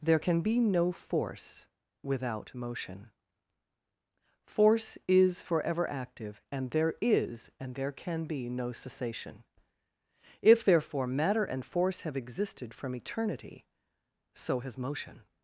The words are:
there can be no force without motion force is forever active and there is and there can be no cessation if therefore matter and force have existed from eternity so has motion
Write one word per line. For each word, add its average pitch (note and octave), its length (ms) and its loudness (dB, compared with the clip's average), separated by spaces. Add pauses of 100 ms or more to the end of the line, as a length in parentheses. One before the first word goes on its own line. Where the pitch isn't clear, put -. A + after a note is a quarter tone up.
there D#3+ 160 6
can E3 220 2
be A3 200 2
no F3+ 320 4
force - 760 -4 (340)
without B2+ 520 -4
motion A#2+ 580 -8 (1300)
force G#3+ 600 4
is F#3 340 6
forever E3 480 -2
active A#2+ 500 -8 (120)
and C3 180 -4
there D#3 320 2
is D#3+ 480 0 (100)
and B2+ 140 -8
there C3+ 180 -4
can E3 340 -4
be C#3+ 220 -4
no B2 260 -4
cessation A#2 720 -8 (1000)
if A3+ 200 8
therefore D3 440 4
matter E3+ 380 0
and C3 200 -4
force F3+ 380 -2
have C#3 160 -6
existed B2 580 -6
from B2+ 200 -6
eternity D3+ 720 -6 (680)
so - 260 -2
has B2 180 -8
motion C3 480 -8 (180)